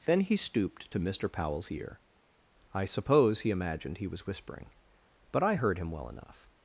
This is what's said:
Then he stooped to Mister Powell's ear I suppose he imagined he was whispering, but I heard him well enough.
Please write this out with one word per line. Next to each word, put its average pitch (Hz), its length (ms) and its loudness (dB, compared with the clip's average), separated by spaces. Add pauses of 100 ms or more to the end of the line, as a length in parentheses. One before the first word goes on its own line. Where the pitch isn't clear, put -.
Then 180 160 6
he 196 140 2
stooped - 560 -2
to 107 80 -2
Mister 95 280 -2
Powell's 78 440 -4
ear - 280 -8 (760)
I 196 120 0
suppose 131 580 4
he 113 80 2
imagined 87 480 -2
he 95 100 -4
was 87 200 -8
whispering, - 420 -10 (640)
but 135 100 2
I 202 140 2
heard 110 240 2
him 82 140 -4
well 67 180 -8
enough. - 400 -18 (140)